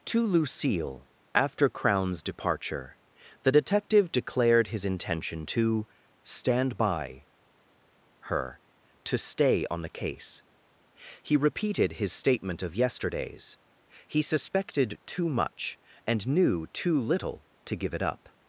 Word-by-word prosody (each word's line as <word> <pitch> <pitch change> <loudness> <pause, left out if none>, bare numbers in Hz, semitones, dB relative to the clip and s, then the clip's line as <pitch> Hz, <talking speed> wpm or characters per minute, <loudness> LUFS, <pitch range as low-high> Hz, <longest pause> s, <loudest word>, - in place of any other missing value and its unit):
To 230 0 +2
Lucille, 155 - 0 0.2
after - - +4
Crown's 95 -4 0
departure, 65 -2 -4 0.5
the 130 - +5
detective 200 +5 +4
declared 115 -2 +4
his 105 -3 -5
intention 80 -4 -3
to 115 +1 +1 0.4
"stand 125 0 0
by" 75 - -2 0.9
her, 65 -1 -4 0.4
to - - +1
stay - - +3
on 85 0 -3
the 80 - -6
case. - - -6 0.8
He 150 - +3
repeated 200 +9 +1
his 100 -5 -2
statement 95 -10 +1
of 90 -2 -5
yesterdays: 125 +2 -2 0.5
he 150 - +1
suspected 150 - 0
too 175 -2 -1
much, 125 -6 -2 0.3
and 115 -1 0
knew 135 - +3
too 165 -5 0
little, 115 - -2 0.2
to - - -3
give - - -4
it - - -3
up. - - -4
115 Hz, 120 wpm, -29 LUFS, 90-150 Hz, 0.9 s, the